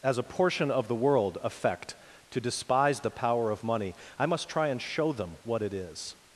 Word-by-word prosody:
As 135 -1 +2
a 125 - 0
portion 170 +1 +2
of 130 -4 +1
the 120 - 0
world 120 -7 +3
affect - - -2 0.4
to 130 - -2
despise 130 +3 +2
the 115 - -1
power 120 -3 +1
of 105 - -5
money, 115 -5 -1 0.2
I - - +3
must - - 0
try 155 -2 +2
and 125 -4 -2
show 155 +4 0
them 85 - -7
what 115 -1 -2
it 105 -1 -3
is. 95 -2 -7
120 Hz, 210 wpm, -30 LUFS, 110-135 Hz, 0.4 s, world